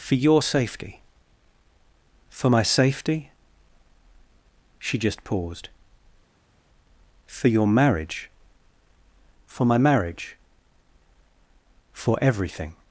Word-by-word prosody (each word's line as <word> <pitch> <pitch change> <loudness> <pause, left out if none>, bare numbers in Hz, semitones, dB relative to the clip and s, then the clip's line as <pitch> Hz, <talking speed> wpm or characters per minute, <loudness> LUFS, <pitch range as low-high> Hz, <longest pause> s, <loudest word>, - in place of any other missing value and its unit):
"For 135 - 0
your 155 +4 +5
safety?" 135 -7 -3 1.3
"For 130 - -1
my 115 -2 +4
safety." 140 +6 +1 1.5
She - - -3
just - - -4
paused. 85 -2 -7 1.6
"For - - 0
your 110 -2 +2
marriage?" 105 - +1 1.1
"For 125 - -2
my 120 0 +4
marriage. 120 -11 +1 1.5
For 115 -1 -2
everything." 90 - -2
120 Hz, 80 wpm, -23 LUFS, 95-135 Hz, 1.6 s, your